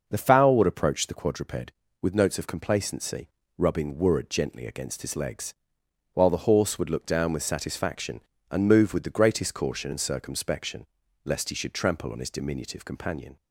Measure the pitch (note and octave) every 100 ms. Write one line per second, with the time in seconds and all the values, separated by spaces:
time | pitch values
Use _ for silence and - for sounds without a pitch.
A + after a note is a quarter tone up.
0 | _ G#2 - C3 C#3 B2 F2+ - D#2 C2+
1 | - - D#2 - C#2+ B1+ - _ _ _
2 | F#2+ G2+ F#2+ - - E2+ - G#2 - -
3 | - - - _ _ - E2+ D#2+ D2 C#2+
4 | F2+ D2 - - D2+ A#1+ A#1 - C2 -
5 | - D#2+ C2+ A1 - _ _ _ _ _
6 | _ - F2+ E2+ - G#2 G#2 - E2 D#2
7 | - E2 E2 D#2 - D2+ D#2 - F#2 -
8 | - A1+ _ _ _ F2+ G2+ A2 G#2+ F2
9 | D2 - A2 - F#2 - C2+ B1 C#2 B1+
10 | - C2+ - C#2 - D2+ - - - _
11 | _ _ C#2 C#2+ - D2 - - F#2+ E2
12 | C2 A#1 B1+ - C#2 C2+ A#1 - - -
13 | F2 D#2 B1 C2+ _